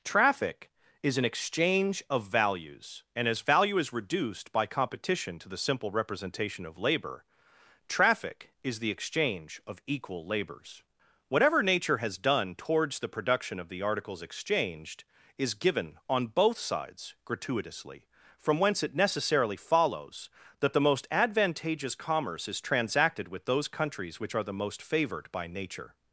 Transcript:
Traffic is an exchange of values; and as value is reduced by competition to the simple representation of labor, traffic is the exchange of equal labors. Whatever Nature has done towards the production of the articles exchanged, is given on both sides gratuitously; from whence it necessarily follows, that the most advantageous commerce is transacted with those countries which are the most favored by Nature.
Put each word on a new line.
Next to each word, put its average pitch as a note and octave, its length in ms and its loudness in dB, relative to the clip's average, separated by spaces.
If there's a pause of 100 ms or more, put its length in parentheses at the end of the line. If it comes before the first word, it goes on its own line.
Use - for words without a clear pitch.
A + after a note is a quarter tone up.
Traffic - 680 2 (320)
is C3+ 160 2
an B2+ 60 4
exchange F#3 840 0
of A#2+ 160 2
values; F#2+ 760 0 (120)
and A#2+ 140 0
as A2+ 120 0
value G3 360 4
is D3+ 160 0
reduced A#2 600 -4
by A2 120 2
competition A2+ 760 -4
to - 80 -18
the F#2+ 80 -8
simple A#2 340 -2
representation G2 760 -4
of D#2+ 140 -12
labor, F#2+ 460 -2 (640)
traffic - 640 2 (120)
is A#2+ 160 -4
the A2 120 0
exchange G2 760 -2
of - 200 -10
equal G2 400 -6
labors. G2 560 -6 (440)
Whatever C4 360 4
Nature F3+ 360 2
has G#2 180 -4
done A2+ 380 2
towards D#3+ 460 0
the A2+ 80 -4
production A2 500 -2
of E2+ 100 -10
the F#2 140 -8
articles G2+ 400 -4
exchanged, F2 840 -6 (320)
is C3 180 -2
given G2 440 0 (100)
on B2 200 2
both G#3+ 300 4
sides - 560 -6 (100)
gratuitously; E2 840 -6 (320)
from D3+ 200 2
whence G3+ 240 4
it - 120 -4
necessarily C#3+ 640 2
follows, B2+ 720 0 (300)
that C#3 120 2
the C#3+ 80 4
most C#3 300 4
advantageous E3 840 0
commerce C3 540 -2
is G2 120 -6
transacted B2 680 0
with F2+ 160 -10
those C3+ 240 0
countries A2 500 -6
which G#2+ 160 -6
are G#2+ 100 0
the G2+ 80 -6
most G2+ 280 -4
favored C#3+ 520 -4
by F2 140 -4
Nature. F2 500 -10 (160)